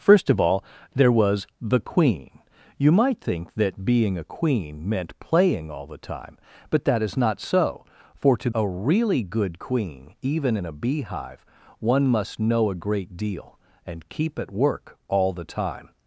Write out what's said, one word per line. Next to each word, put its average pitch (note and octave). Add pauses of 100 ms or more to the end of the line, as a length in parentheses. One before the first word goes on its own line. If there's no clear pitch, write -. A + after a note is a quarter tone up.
First G3+
of G2
all, F#2 (320)
there C3
was G#2 (160)
the A#2+
Queen. G#2 (400)
You C#3+
might A3+
think F2
that G2
being A2
a E2
Queen F2
meant F#2
playing D3
all D2
the D2+
time, - (320)
but D#3
that A#2
is G#2
not A#2+
so, D3+ (300)
for C3+
to -
a A2
really C3
good F#2
Queen, D#2+
even C#3
in F#2
a D#2+
Beehive, F2+ (360)
one C3
must A2+
know A2+
a G2
great F#2
deal G2 (280)
and E2
keep D#3
at F#2+
work A2 (100)
all F#2+
the F2
time. E2 (180)